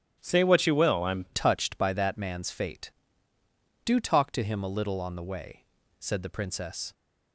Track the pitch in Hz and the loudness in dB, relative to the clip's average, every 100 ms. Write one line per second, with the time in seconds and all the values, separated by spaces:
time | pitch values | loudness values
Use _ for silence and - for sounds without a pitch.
0 | _ _ - 180 185 175 - 147 160 92 | _ _ 0 2 6 6 6 4 4 4
1 | 90 95 92 - 123 98 - - 95 95 | 0 -2 -4 0 2 2 -4 -2 -2 2
2 | 98 95 98 90 90 - 90 - - _ | -2 -2 -6 -6 -8 -6 -6 -6 -18 _
3 | _ _ _ _ _ _ _ _ - 247 | _ _ _ _ _ _ _ _ 0 0
4 | - 156 135 - 104 107 95 101 101 95 | 4 2 4 -2 -2 -2 -2 -2 -2 -2
5 | 90 87 87 92 - - _ _ _ _ | -4 -8 -8 -8 -10 -18 _ _ _ _
6 | - 98 90 - 95 - 85 - - _ | -4 -4 -4 -6 -6 -4 -8 -8 -12 _
7 | _ _ _ | _ _ _